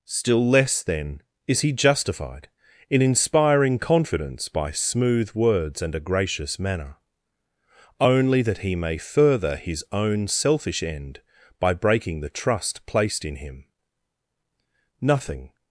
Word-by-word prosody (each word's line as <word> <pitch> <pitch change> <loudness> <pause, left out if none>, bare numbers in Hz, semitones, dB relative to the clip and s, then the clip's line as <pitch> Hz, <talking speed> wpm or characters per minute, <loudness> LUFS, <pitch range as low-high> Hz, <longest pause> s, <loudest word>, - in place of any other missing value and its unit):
Still 120 0 +1
less, 135 0 +4
then, 75 -2 -6 0.3
is 130 -1 +2
he 150 - +1
justified 125 - 0 0.4
in 135 -1 +3
inspiring 135 0 +4
confidence 85 - -1
by 75 -2 -4
smooth 120 +7 0
words 110 -10 0
and 80 -1 -5
a - - -4
gracious 85 -3 -3
manner, 85 -6 -6 1.0
only 130 0 +4
that 110 -6 -2
he 95 -2 -4
may 80 -2 -4
further 135 - +2
his 85 +1 -8
own 105 0 -1
selfish 150 +9 0
end 70 -4 -9 0.4
by 90 0 +1
breaking 95 -2 0
the 75 -1 -9
trust - - -3
placed 105 -2 -1
in 75 -2 -8
him. 70 -2 -16 1.3
Nothing 130 - -2
105 Hz, 125 wpm, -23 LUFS, 75-130 Hz, 1.3 s, less